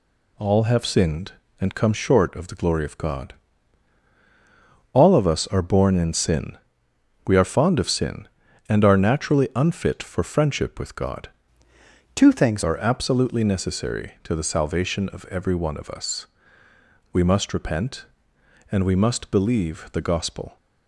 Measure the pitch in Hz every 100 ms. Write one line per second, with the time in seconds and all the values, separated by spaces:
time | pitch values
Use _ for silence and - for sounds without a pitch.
0 | _ _ _ _ 104 104 113 120 - 120
1 | 85 78 95 - _ _ 95 - 110 107
2 | - 127 82 - 85 - 87 80 73 -
3 | 80 69 60 - _ _ _ _ _ _
4 | _ _ _ _ _ _ _ _ _ 127
5 | 170 170 92 80 - 95 90 98 98 92
6 | 82 - - 78 - - _ _ _ _
7 | _ _ - 95 92 - 165 147 85 -
8 | 64 - - _ _ _ - 107 104 98
9 | 98 139 - 143 131 117 160 - - -
10 | - - 87 - 147 - 76 - - -
11 | 65 - - _ _ _ _ _ - _
12 | _ - 285 262 127 104 82 80 104 131
13 | - 127 127 117 107 95 - - 65 55
14 | - - - 82 80 - 76 85 90 -
15 | 98 90 - 92 92 90 82 71 - -
16 | - - - _ _ _ _ _ _ _
17 | _ 95 90 101 - 87 - 80 123 -
18 | - _ _ _ _ _ _ 101 92 92
19 | 110 120 - 104 101 120 82 80 - 85
20 | 80 82 - - - _ _ _